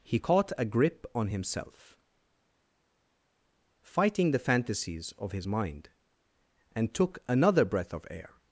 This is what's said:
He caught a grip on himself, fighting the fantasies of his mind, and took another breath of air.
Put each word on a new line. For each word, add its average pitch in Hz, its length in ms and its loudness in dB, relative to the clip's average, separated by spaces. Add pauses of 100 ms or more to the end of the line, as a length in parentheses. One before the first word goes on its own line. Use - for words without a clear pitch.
He - 160 -2
caught 185 400 2
a 127 80 0
grip 117 480 0
on 110 160 -2
himself, - 720 -8 (1900)
fighting 185 500 0
the 139 80 0
fantasies 104 760 -2
of 98 140 -8
his 95 160 -6
mind, 95 440 -4 (800)
and 113 220 -2
took 185 340 0
another 147 360 4
breath 92 300 -2
of 82 160 -10
air. - 280 -14 (140)